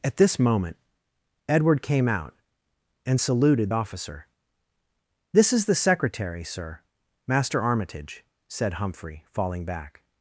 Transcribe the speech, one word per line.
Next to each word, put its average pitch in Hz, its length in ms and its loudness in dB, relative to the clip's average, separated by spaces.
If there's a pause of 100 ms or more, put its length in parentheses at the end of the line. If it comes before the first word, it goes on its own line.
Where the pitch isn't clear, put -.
At 131 140 -4
this 196 220 4
moment, 110 380 2 (680)
Edward 156 340 4
came 135 260 2
out 85 280 -2 (680)
and 131 160 2
saluted 123 520 2
officer. 107 560 -6 (1040)
"This 214 200 6
is 226 120 0
the 196 100 2
secretary, 104 680 0
sir, 80 380 -10 (460)
Master 131 340 0
Armitage," 104 640 -4 (240)
said 98 260 -4
Humphrey, 85 560 -8
falling 90 340 -4
back. 82 380 -10 (180)